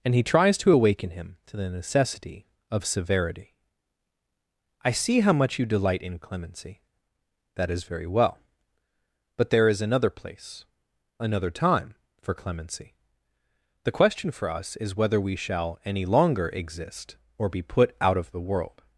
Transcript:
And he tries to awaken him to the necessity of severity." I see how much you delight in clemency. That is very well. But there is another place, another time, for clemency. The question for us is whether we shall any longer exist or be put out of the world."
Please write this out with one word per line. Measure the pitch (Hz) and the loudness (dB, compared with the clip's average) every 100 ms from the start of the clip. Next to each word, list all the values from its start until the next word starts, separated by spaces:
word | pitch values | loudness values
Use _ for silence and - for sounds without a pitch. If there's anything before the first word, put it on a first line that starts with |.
And | 123 | 4
he | 123 | 2
tries | 120 160 196 202 | 4 6 6 4
to | - | 6
awaken | 147 110 101 90 | 6 6 2 -6
him | 87 87 90 _ | -10 -14 -16 _
to | 104 | -8
the | 92 | -6
necessity | 90 - 139 131 - - - _ _ _ | -6 0 0 0 -4 -14 -16 _ _ _
of | 107 | -6
severity." | - - 90 95 82 - - _ _ _ _ _ _ _ _ _ _ _ _ _ | -2 -4 0 0 0 -6 -16 _ _ _ _ _ _ _ _ _ _ _ _ _
I | 147 | -2
see | - - 247 | -2 2 4
how | 208 | 4
much | 156 131 - | 4 2 0
you | |
delight | 117 107 95 92 | 0 2 2 0
in | 90 87 | -6 -12
clemency. | - 92 82 90 87 92 _ _ _ _ _ _ _ | -10 -10 -10 -14 -16 -18 _ _ _ _ _ _ _
That | - 87 | -6 -4
is | 87 | -4
very | - 85 82 | -6 -10 -4
well. | 104 117 - _ _ _ _ _ _ _ _ _ | 0 0 0 _ _ _ _ _ _ _ _ _
But | - 120 | -4 2
there | 117 110 | 4 4
is | 104 | 2
another | 107 127 110 | 0 0 0
place, | - 92 - - - _ _ _ _ _ _ | -2 -16 -16 -18 -20 _ _ _ _ _ _
another | 113 104 92 | -2 -2 -2
time, | - 170 147 117 - _ _ | -2 0 0 -2 -20 _ _
for | - | -8
clemency. | 92 95 85 92 - - _ _ _ _ _ _ _ _ _ | -6 -6 -10 -10 -14 -16 _ _ _ _ _ _ _ _ _
The | - | -6
question | - 208 - 180 | 4 2 2 -8
for | - 92 | -6 -6
us | 82 - - | -6 -8 -8
is | 107 | -6
whether | 98 110 107 | 0 2 2
we | 98 | 0
shall | 92 - 90 82 85 | -4 -4 -4 -4 -6
any | 101 98 | -6 -4
longer | 92 117 170 117 82 | 2 4 4 0 -2
exist | - 80 80 80 - - - _ - | -6 -10 -10 -12 -14 -18 -20 _ -6
or | 104 | -4
be | 92 | -4
put | - - 123 _ | -4 2 2 _
out | 95 92 | 0 0
of | 85 | -4
the | 90 90 | -10 -4
world." | 98 - _ _ | -4 -4 _ _